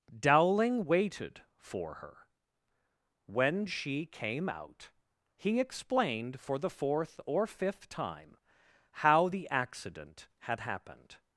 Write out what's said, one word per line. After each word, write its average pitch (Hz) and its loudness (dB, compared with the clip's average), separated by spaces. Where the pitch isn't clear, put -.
Dowling 185 4
waited 170 0
for 82 -8
her, - -16
when 139 2
she 151 -6
came 131 -6
out - -12
he 220 0
explained 135 -2
for 135 -4
the 165 -2
fourth 147 -2
or 175 0
fifth - -6
time 82 -8
how 160 6
the 180 -6
accident 80 -6
had 117 -4
happened. 92 -10